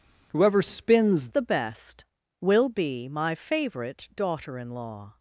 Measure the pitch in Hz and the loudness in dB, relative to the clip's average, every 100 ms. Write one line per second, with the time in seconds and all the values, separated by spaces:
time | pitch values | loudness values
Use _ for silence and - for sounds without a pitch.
0 | _ _ _ 151 202 202 - - - 226 | _ _ _ 2 4 4 0 -6 4 6
1 | 214 175 123 285 240 170 113 113 - - | 6 2 2 -4 0 -2 -2 -8 -16 -16
2 | - _ _ _ 180 208 262 226 156 123 | -20 _ _ _ 2 4 4 0 -4 -4
3 | 127 147 160 165 - 311 277 127 120 - | -8 -4 -2 -4 -2 -2 -2 -6 -8 -10
4 | - - 190 156 - 127 120 120 117 104 | -16 -4 -4 -4 -8 -10 -10 -10 -10 -12
5 | 101 _ | -16 _